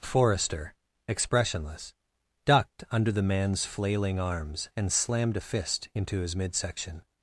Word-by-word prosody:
Forrester, 115 -8 +2 0.3
expressionless, 85 -10 0 0.5
ducked - - +5
under 115 0 +2
the 105 -1 0
man's 95 0 +1
flailing 100 -2 -1
arms 85 -4 -4
and 100 -4 -2
slammed 115 -1 +2
a - - -4
fist - - -2
into 100 -1 -2
his 85 -1 -4
midsection. 90 -3 -4
95 Hz, 125 wpm, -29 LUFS, 90-105 Hz, 0.5 s, ducked